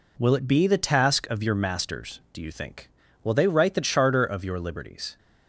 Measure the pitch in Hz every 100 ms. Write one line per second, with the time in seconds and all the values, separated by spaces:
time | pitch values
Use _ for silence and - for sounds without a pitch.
0 | _ - 120 135 131 139 190 190 - 143
1 | 135 139 - 113 110 101 98 90 - 65
2 | 57 - _ - 80 - 69 - - _
3 | _ _ 110 117 190 156 190 190 147 -
4 | 131 131 123 98 95 90 85 76 58 -
5 | - - _ _